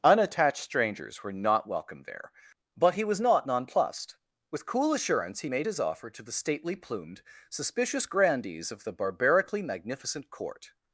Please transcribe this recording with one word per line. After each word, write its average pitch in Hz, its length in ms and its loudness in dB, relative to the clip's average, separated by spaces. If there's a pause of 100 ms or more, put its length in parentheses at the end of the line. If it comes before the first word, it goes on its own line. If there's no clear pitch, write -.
Unattached 175 540 6
strangers - 640 -4
were 101 80 -6
not 104 360 2
welcome 80 360 -6
there. - 280 -14 (440)
But 175 200 4
he 208 80 -2
was 208 180 0
not 220 260 4
nonplussed. 131 720 -2 (340)
With 151 140 -6
cool 294 280 0
assurance 104 480 -2
he 151 80 -6
made 135 200 -2
his 208 160 -4
offer 82 300 -4
to - 120 -18
the 104 100 -14
stately 160 440 -4
plumed, 92 460 -10 (260)
suspicious - 560 -4
grandees 120 680 0
of 107 140 -12
the 104 80 -6
barbarically 135 720 2
magnificent 123 680 -8
court. - 440 -10 (180)